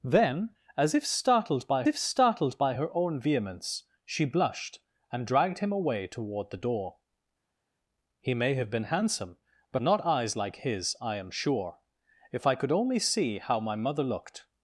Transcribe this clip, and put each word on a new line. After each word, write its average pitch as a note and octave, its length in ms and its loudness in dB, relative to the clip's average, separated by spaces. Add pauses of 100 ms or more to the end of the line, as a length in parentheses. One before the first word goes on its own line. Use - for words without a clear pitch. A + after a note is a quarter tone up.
Then, D#3+ 480 2 (260)
as D3+ 180 4
if D4 100 2
startled G#3+ 600 2
by C3+ 200 2
if D4+ 100 2
startled A3+ 600 2
by C3+ 160 2
her C#3 220 -2
own E3+ 240 0
vehemence, A#2 680 -2 (200)
she - 200 -2
blushed C#3 540 -2 (320)
and B2 160 -4
dragged E3+ 320 2
him G3+ 120 0
away C#3 360 0
toward G#2 440 -6
the G2+ 60 -8
door. G#2 400 -4 (1200)
"He B2+ 140 -2
may B2 200 2
have B2+ 160 -2
been A2+ 140 -2
handsome, D#3+ 520 -2 (360)
but - 100 0
not F3 240 2
eyes B2+ 300 0
like G2+ 220 -4
his, G2+ 440 -2
I A2 160 -4
am F#2+ 140 -8
sure. G#2 480 -2 (540)
If B2 140 -2
I C3 80 4
could C3 180 0
only A#3+ 260 2
see B2 400 0
how A2+ 220 0
my G#2+ 140 -2
mother C#3 280 0
looked." - 440 -4 (160)